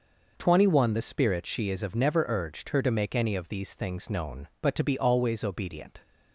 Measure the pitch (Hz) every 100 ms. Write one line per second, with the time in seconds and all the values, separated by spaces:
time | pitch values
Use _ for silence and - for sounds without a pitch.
0 | _ _ _ _ - 175 202 151 120 110
1 | - - 120 90 - - 101 95 98 104
2 | 139 160 151 107 80 - - 143 123 113
3 | 104 127 113 98 85 98 95 - 101 90
4 | - 95 76 65 71 _ 151 - 139 131
5 | 127 123 123 113 107 95 92 80 - -
6 | _ _ _